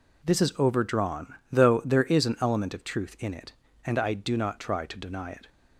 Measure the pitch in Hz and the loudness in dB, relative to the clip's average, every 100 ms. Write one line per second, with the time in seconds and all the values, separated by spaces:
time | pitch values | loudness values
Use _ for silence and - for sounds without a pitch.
0 | _ _ 156 175 170 - 135 120 110 113 | _ _ -2 2 2 2 2 2 0 0
1 | 95 76 80 - _ 127 127 113 135 131 | -2 -4 -12 -18 _ 6 6 6 2 2
2 | 127 165 123 117 123 110 95 - - 117 | 4 2 2 0 0 0 -2 -8 -6 -6
3 | 90 - 107 90 - _ _ _ - 117 | -6 -8 -8 -8 -14 _ _ _ -4 -2
4 | 107 104 110 117 104 - - 92 82 98 | -2 -4 -2 -2 -2 -6 -4 -4 -4 -12
5 | 92 95 87 - - _ _ | -10 -10 -10 -14 -20 _ _